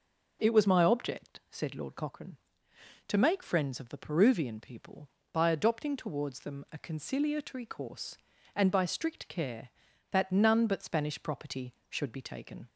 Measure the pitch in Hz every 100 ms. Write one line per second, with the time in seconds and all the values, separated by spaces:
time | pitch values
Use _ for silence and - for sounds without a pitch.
0 | _ _ _ _ 226 220 202 180 170 240
1 | - 127 - - _ - 143 139 139 -
2 | 151 - 165 151 _ _ _ _ - -
3 | - 202 262 381 - 165 143 127 123 135
4 | - 156 226 208 127 110 - 120 - -
5 | 147 _ _ 160 165 160 214 233 294 277
6 | 202 147 147 135 - 139 139 147 - 156
7 | - 269 294 302 - 262 233 - 127 -
8 | - - _ _ _ - 190 190 180 -
9 | 320 - - - 139 113 - _ _ _
10 | _ 190 - 185 220 226 226 196 - 160
11 | 147 - - 139 - 131 127 _ _ -
12 | 131 131 - - 117 120 120